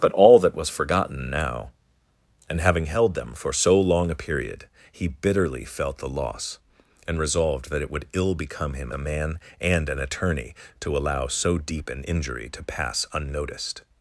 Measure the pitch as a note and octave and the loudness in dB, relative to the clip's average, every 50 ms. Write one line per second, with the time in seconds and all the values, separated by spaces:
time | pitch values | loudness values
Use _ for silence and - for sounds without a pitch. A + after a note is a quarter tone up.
0 | - D#2+ - F#2+ G2 A2+ B2 A2 F2+ E2+ - E2 D#2 - - - D2+ D2 F2 F#2+ | 2 2 6 10 12 12 12 12 10 4 0 0 -4 -4 -2 -4 0 2 2 2
1 | - - C#2 C2+ B1+ B1+ C2 D2+ D#2+ B1+ A#1+ A#1 G#1+ A#1+ _ _ _ _ _ _ | 2 0 -6 -8 -6 -4 -2 -2 -2 -2 -4 -6 -10 -12 _ _ _ _ _ _
2 | _ _ _ _ _ _ _ _ - - E2 E2 E2 F#2 E2+ E2 D#2+ D2 D#2 A2+ | _ _ _ _ _ _ _ _ -10 -6 -4 2 2 2 2 2 -2 -2 2 2
3 | A#2 G#2+ E2 - A#1 A1+ B1 - - C#2 C2+ - - - F#2 G2 F#2+ F2+ F2 F2 | 2 2 2 -2 -8 -8 -14 -8 -6 -4 -2 2 4 6 6 6 6 4 2 2
4 | F2 E2+ D#2+ - - - D#2 C#2 A#1+ G1+ - - - _ _ _ - - _ - | 2 0 -4 -6 -6 -4 -4 -4 -4 -6 -10 -14 -16 _ _ _ -20 -20 _ -6
5 | F#2+ E2 - - - G2 G2 G2 F2+ D2+ B1+ A#1+ A#1 - - - D2+ C#2 C2+ - | -6 -6 -6 -2 0 2 2 2 2 0 -2 -8 -12 -12 -6 -6 -4 -6 -4 -8
6 | - C2 C2+ C#2 C2+ A#1 - - - - - - _ _ _ _ _ _ _ _ | -10 -6 -6 -4 -4 -6 -6 -8 -10 -10 -10 -14 _ _ _ _ _ _ _ _
7 | - - E2 D#2+ D#2 D2 - F2 D#2+ D#2+ C#2+ C2 C2 - D2 D2 D2 - C#2+ D2+ | -8 -6 -4 -2 -2 0 2 2 2 2 0 -2 -6 -6 -4 -4 -4 -4 -6 -8
8 | D#2 - - F#2 F#2 F#2+ F#2 D#2 D#2 C#2+ - - D#2 C#2+ C2+ C2 C2+ A#1 B1 C#2+ | -8 -4 -2 0 0 0 0 -2 -6 -10 -6 -6 -6 -6 -6 -8 -8 -8 -8 -6
9 | C#2+ D2+ D2+ D2+ D2+ D#2 E2 E2+ - - - _ - F2 F2+ E2+ D#2 C#2+ C#2 C2+ | -6 -4 -4 -2 -2 -4 -6 -8 -12 -18 -14 _ 0 2 2 2 0 -2 -4 -4
10 | C2+ C2+ - - F#2 F2+ E2 C#2 A1 A1 - - - - _ _ - D#2+ D2 C#2 | -6 -6 -4 -2 -2 -2 -2 -2 -6 -10 -16 -20 -20 -20 _ _ -6 -2 -2 -2
11 | C#2 D2 C#2 C2 B1+ - - - - F2 F2 E2 D2 - E2 D2+ C#2+ - B1+ C2+ | -2 -2 -2 -2 -4 -4 -4 -2 0 0 0 0 -2 -4 -6 -6 -6 -8 -10 -10
12 | C2+ E2+ E2+ E2 C#2+ C2 B1 A#1 A1+ - - - - - - - C#2+ A#1 - - | -6 -2 -2 -2 -2 -4 -8 -8 -10 -12 -14 -12 -12 -10 -6 -6 -6 -4 -4 -6
13 | - - - D#2 D2 C#2 C#2+ D2 C#2+ - - - - - - - - _ _ _ | -6 -4 -6 -6 -6 -4 -6 -6 -6 -6 -8 -10 -10 -10 -10 -14 -16 _ _ _